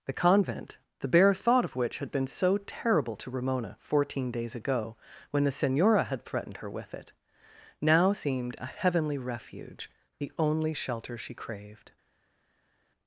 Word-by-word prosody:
The 135 - -3
convent, 185 +5 +2 0.2
the - - -2
bare 190 +8 +7
thought 240 +5 +4
of - - -6
which 125 -2 -2
had 140 - -6
been 135 -1 -1
so 185 +8 +1
terrible 180 - 0
to 130 - -10
Ramona 130 -4 -3
fourteen 140 -3 -1
days 115 -1 -5
ago, 115 -2 -3 0.3
when 145 0 +1
the 140 - +2
Senora 170 - +3
had 135 -4 -6
threatened - - -5
her - - -9
with - - -8
it, - - -15 0.7
now 160 +5 +6
seemed 130 -10 -2
a - - -7
heavenly 165 -5 0
refuge, 125 -3 -9 0.3
the 145 - -6
only 155 0 +1
shelter 120 -4 -5
she 120 - -8
craved. 105 -2 -12
135 Hz, 155 wpm, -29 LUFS, 125-170 Hz, 0.7 s, bare